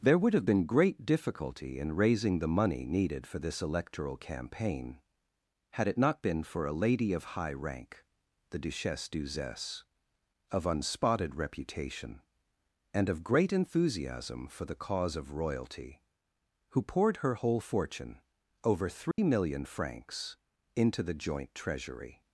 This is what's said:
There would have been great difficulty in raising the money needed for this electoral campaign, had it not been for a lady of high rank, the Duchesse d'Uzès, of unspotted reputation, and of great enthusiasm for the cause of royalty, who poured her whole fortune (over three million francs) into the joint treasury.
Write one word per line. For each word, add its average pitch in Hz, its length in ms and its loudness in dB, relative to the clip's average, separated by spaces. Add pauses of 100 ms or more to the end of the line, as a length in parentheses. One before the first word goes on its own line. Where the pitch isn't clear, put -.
There 147 140 8
would 208 160 6
have 143 120 4
been 98 200 6
great 147 400 4
difficulty 69 720 -2
in 78 180 -2
raising 104 440 4
the 80 80 0
money 82 400 2
needed 76 400 0
for - 100 -8
this 80 240 -4
electoral 76 560 -4
campaign, 65 800 -6 (760)
had 107 140 0
it 98 100 0
not 135 260 2
been 82 180 0
for 80 240 -4
a 73 80 -2
lady 107 400 2
of - 220 -4
high 80 180 -4
rank, 67 500 -10 (460)
the - 80 -6
Duchesse 78 520 -4
d'Uzès, 71 760 -6 (680)
of 87 160 -2
unspotted 87 680 0
reputation, 69 880 -6 (720)
and 98 140 4
of 82 140 -2
great 165 300 4
enthusiasm 69 960 -2
for - 180 -8
the - 160 -8
cause 90 340 0
of 71 180 -6
royalty, 69 680 -6 (680)
who 131 120 2
poured 208 360 2
her 127 180 0
whole 117 260 2
fortune 76 640 -4 (440)
(over 92 260 2
three - 320 -2
million 87 420 4
francs) - 720 -8 (400)
into 113 280 2
the 85 120 -2
joint 73 400 -6
treasury. 65 680 -8 (120)